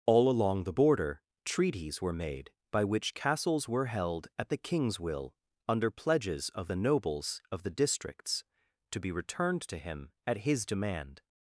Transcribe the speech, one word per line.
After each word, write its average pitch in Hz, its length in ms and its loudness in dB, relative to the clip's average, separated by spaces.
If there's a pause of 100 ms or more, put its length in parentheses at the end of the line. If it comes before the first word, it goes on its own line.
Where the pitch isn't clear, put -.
All 120 220 8
along 98 340 2
the 92 100 -4
border, 92 500 4 (220)
treaties 107 580 -2
were 90 120 0
made 76 400 -6 (180)
by 104 140 2
which 107 280 -2
castles 156 540 -2
were 127 180 0
held 87 420 -2 (100)
at - 100 -6
the 151 80 -2
king's 139 420 0
will, 73 380 -6 (320)
under 113 240 2
pledges 107 580 -2
of 92 200 -8
the 95 80 -2
nobles 95 720 0
of 87 140 -6
the 95 80 -4
districts, - 720 -2 (480)
to 107 80 -4
be 92 120 -2
returned 175 520 -2
to - 140 -10
him 76 340 -8 (160)
at 117 120 0
his 123 260 0
demand. 90 560 -4 (220)